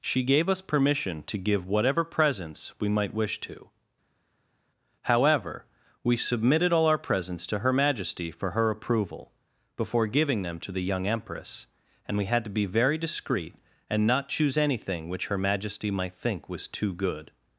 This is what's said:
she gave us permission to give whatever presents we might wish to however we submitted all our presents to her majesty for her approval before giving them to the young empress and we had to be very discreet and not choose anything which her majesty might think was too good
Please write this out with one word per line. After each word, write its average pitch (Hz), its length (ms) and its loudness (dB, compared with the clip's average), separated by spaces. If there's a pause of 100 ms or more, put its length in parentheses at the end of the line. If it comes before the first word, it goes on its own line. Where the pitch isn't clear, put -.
she - 220 0
gave 143 260 4
us 185 120 0
permission 139 600 2
to - 140 -4
give 95 300 2
whatever 120 360 2
presents 123 760 -2
we 107 100 0
might 104 240 2
wish 107 280 -2
to - 280 -12 (1300)
however 123 640 2 (360)
we 120 140 2
submitted 143 560 2
all 160 140 4
our 156 120 4
presents 90 480 -2
to 104 120 -2
her 123 140 0
majesty 123 580 0
for 92 200 -4
her 113 180 2
approval 107 640 -2 (460)
before 113 320 0
giving 131 340 0
them 85 160 -4
to - 140 -10
the 92 100 -2
young 92 240 0
empress 98 600 -6 (400)
and 104 100 -2
we 104 80 0
had 117 200 0
to 107 60 -8
be 104 140 0
very 117 320 2
discreet 120 580 -4 (340)
and 107 160 2
not 127 240 2
choose 143 280 0
anything 110 520 0
which 90 180 -4
her 98 120 -2
majesty 101 520 0
might 92 240 -2
think 104 340 -4
was 87 180 -6
too 101 260 -2
good 87 380 -2 (280)